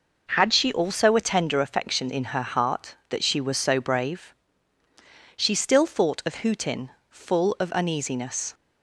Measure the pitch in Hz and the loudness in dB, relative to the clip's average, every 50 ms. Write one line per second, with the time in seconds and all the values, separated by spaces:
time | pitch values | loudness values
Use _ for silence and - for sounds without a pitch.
0 | _ _ _ _ _ - - 180 190 220 - - - 262 - - 170 185 - - | _ _ _ _ _ -4 2 2 2 4 4 2 2 0 0 0 -2 -2 0 4
1 | - 214 220 226 - - - 185 170 156 143 139 143 - - - - - - - | 4 6 6 4 0 2 0 0 0 2 0 0 0 0 -2 -4 -2 -2 -4 -4
2 | 135 127 127 135 127 - - 131 123 - - 127 120 127 - - - - - _ | -4 -4 -4 -4 -4 -2 -4 -4 -4 0 0 0 2 2 0 -4 -8 -14 -20 _
3 | _ _ - - - - - 147 131 131 135 - - - 135 131 127 - 131 127 | _ _ -4 -2 -2 -2 -2 -2 -2 -2 -2 0 2 2 2 2 2 0 0 0
4 | 123 139 170 - - - _ _ _ _ _ _ _ _ _ _ _ _ _ - | 0 -4 -6 -10 -14 -20 _ _ _ _ _ _ _ _ _ _ _ _ _ -20
5 | _ - - - - - _ - - - 208 - - - 269 277 311 320 - - | _ -20 -20 -20 -20 -20 _ -4 -2 0 0 -2 2 4 4 4 4 2 2 2
6 | 190 156 135 - - 160 - - - 226 214 - - 151 123 - 131 131 - _ | 2 2 0 -2 -6 -6 -6 -2 -2 -2 -2 0 -2 -4 -4 -6 -8 -12 -14 _
7 | _ _ _ - - - 185 170 175 202 - _ 185 175 - 180 175 175 160 147 | _ _ _ -20 -2 0 2 2 4 2 0 _ -4 -2 0 -2 0 0 -2 -2
8 | 139 - 131 123 123 127 - - - - - _ _ _ _ _ | -4 -4 -4 -4 -6 -6 -6 -8 -8 -8 -12 _ _ _ _ _